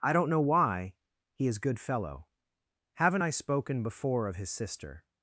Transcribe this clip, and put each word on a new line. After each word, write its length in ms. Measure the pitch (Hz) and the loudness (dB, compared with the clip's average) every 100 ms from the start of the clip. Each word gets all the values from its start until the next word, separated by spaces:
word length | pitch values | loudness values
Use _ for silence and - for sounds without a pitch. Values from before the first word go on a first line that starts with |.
I 100 | 131 | 4
don't 160 | 165 156 | 2 4
know 120 | 160 | 2
why, 540 | 143 165 143 92 95 _ _ _ _ | 4 4 4 2 -4 _ _ _ _
he 120 | _ 131 | _ -2
is 120 | 107 | 0
good 200 | 139 120 | -2 -2
fellow. 480 | - 123 85 69 - _ _ _ _ _ _ | -2 -4 -4 -8 -14 _ _ _ _ _ _
Haven't 300 | - 170 190 | 2 2 4
I 100 | 170 | 0
spoken 520 | - - 143 - 131 | -2 0 -2 0 -2
before 440 | 110 - 139 123 104 | -2 -2 0 0 0
of 100 | 92 | -4
his 120 | 95 | -8
sister? 560 | - 113 - 78 73 _ _ | -6 -8 -8 -12 -14 _ _